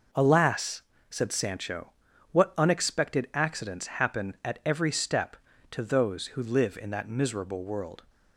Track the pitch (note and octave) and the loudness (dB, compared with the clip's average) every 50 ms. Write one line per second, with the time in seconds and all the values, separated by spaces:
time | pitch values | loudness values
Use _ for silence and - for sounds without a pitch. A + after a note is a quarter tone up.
0 | _ _ _ C#3+ C3+ C3+ D3+ E3+ E3 C#3+ A2 - - - - - _ _ _ _ | _ _ _ 4 6 8 8 8 6 4 2 0 -6 -8 -8 -10 _ _ _ _
1 | _ _ - - B2 G#2 - - - G2+ F#2+ F2+ - - F2+ E2+ - - _ _ | _ _ -4 -4 -4 -2 -2 -4 -4 -4 -4 -6 -6 -8 -8 -8 -10 -14 _ _
2 | _ _ _ _ _ _ - E3 F#3 - - - D#3 F3 F3 F3 - - - - | _ _ _ _ _ _ 4 4 4 4 4 2 4 4 4 2 0 -2 0 -2
3 | D3+ - - C#3+ A#2+ - - C#3+ D#3 D#3 - - - G2+ F2+ F2+ - - - - | -2 0 0 -2 -2 -2 -2 -2 -2 -2 -4 -8 -8 -8 -8 -10 -10 -10 -2 -2
4 | C3 A#2+ - A#2 G2 G2 - _ - A#2+ A#2 - _ D3+ D3+ D3+ E3+ D#3 - - | -2 -2 -2 -4 -6 -6 -8 _ -8 -8 -8 -4 _ -2 -2 0 0 -2 0 -2
5 | - - - A#2 F#2 - - - _ _ _ _ _ _ - - A#2 G#2 C#3 C3+ | -2 0 0 0 0 -2 -10 -20 _ _ _ _ _ _ -8 -8 -4 2 2 4
6 | B2 G#2 F#2 E2+ - - - C3+ B2 A2+ A#2+ C3+ B2+ G#2 - - - G#2 G#2 G2+ | 4 2 0 -6 -10 -8 -8 -8 -4 0 2 2 2 2 -2 -8 -10 -8 -6 -6
7 | G#2 G#2+ A2+ B2 C#3 B2 A2 G2+ F#2 F#2+ G2 F2+ F#2 G2 G#2+ G#2 F#2 E2 - - | -6 -4 -2 -2 -2 0 -2 -6 -6 -6 -6 -8 -6 -6 -6 -6 -6 -8 -12 -16
8 | _ _ _ _ _ _ _ | _ _ _ _ _ _ _